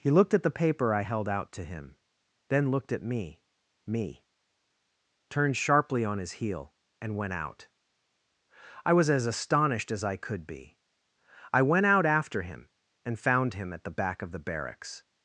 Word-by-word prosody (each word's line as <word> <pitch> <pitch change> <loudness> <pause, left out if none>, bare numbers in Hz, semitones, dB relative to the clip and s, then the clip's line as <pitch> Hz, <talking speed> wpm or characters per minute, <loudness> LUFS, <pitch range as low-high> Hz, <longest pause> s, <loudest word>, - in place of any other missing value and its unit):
He 140 - +1
looked 190 +8 +6
at 200 -5 +4
the 165 - 0
paper 155 -9 +2
I 105 - +1
held 105 0 -3
out 100 -1 -4
to 95 - -9
him, 75 -5 -13 0.5
then 140 0 +3
looked 135 -2 -2
at - - -2
me 110 -8 -6 0.4
me, 110 -2 -5 1.0
turned 145 -2 +1
sharply 145 -2 +3
on 105 -1 -2
his 90 -3 -7
heel 105 -7 -7 0.3
and 110 -2 -6
went 105 -2 -4
out. 80 -4 -7 1.2
I 170 - +4
was 170 -3 +6
as 135 -5 +3
astonished 120 0 +1
as 110 -1 -4
I 100 -2 -2
could 100 -8 -8
be. 65 - -15 0.8
I 130 - +7
went 170 +9 +5
out 200 -4 +7
after 155 -8 +2
him, 85 -9 -13 0.4
and 115 -2 -4
found 125 0 +2
him 95 -2 -8
at 85 - -13
the - - -10
back - - -2
of - - -9
the - - -9
barracks. - - -8
115 Hz, 175 wpm, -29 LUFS, 100-145 Hz, 1.2 s, I